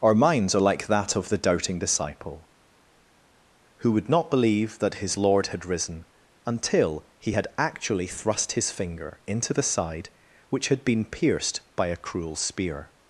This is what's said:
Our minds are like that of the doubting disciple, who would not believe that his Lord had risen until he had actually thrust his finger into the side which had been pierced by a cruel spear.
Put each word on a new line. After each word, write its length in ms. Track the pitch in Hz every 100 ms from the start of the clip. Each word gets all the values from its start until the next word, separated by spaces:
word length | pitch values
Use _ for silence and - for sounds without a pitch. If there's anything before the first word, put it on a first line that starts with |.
Our 140 | 113
minds 400 | 107 147 147 95
are 60 | 104
like 260 | 98 90 -
that 280 | 104 101
of 140 | 101 90
the 80 | 101
doubting 400 | 95 87 - 90
disciple, 720 | 95 - 76 73 82 76 - _ _ _ _ _ _ _ _ _ _ _ _ _
who 140 | 120
would 180 | 107 98
not 180 | 170 160
believe 500 | 135 113 104 110 -
that 160 | 101
his 220 | - 98 -
Lord 300 | 98 98 95
had 180 | 90
risen 400 | 85 87 - 82 85 _ _ _
until 640 | - 117 - 190 95 78 - _
he 140 | -
had 160 | 104 95 -
actually 500 | 151 - - 98 90
thrust 460 | - 110 107 -
his 180 | - -
finger 500 | - 90 82 78 -
into 280 | - 107 -
the 100 | -
side 460 | - - 82 80 - _ _ _ _
which 180 | 135 -
had 160 | 127
been 220 | - 113
pierced 560 | 107 - 156 90 - - _ -
by 100 | 90
a 80 | 85
cruel 380 | - 92 82
spear. 560 | 76 - - 92 73 - _